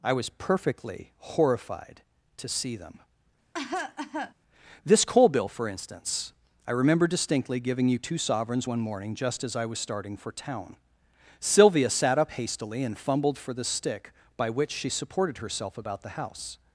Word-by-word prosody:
I 130 - +2
was 125 -3 -2
perfectly 190 0 -3
horrified - - -1 0.4
to - - -9
see - - -2
them. - - -18 1.8
This 215 0 +7
coal 245 -1 +8
bill, - - 0
for 115 -2 -5
instance, 95 -3 -5 0.3
I - - -3
remember 155 +8 +5
distinctly 140 -8 0
giving 125 +1 0
you 125 -1 +2
two 165 +7 -5
sovereigns 120 -1 -1
one 120 -2 -3
morning 110 -1 -5
just 125 +4 -3
as 125 -2 -5
I 115 - -1
was 115 0 -6
starting 100 0 -6
for - - -11
town" - - -10 0.6
Sylvia 165 - +8
sat 130 +6 +3
up 155 - +3
hastily 115 +1 -5
and 110 -6 -5
fumbled 145 0 0
for 130 - -8
the 125 0 -6
stick - - -3 0.2
by 115 - -1
which 145 +6 -1
she 135 - -4
supported 150 +5 -2
herself 95 0 -6
about 100 -4 -8
the - - -12
house. - - -9
125 Hz, 160 wpm, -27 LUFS, 115-145 Hz, 1.8 s, coal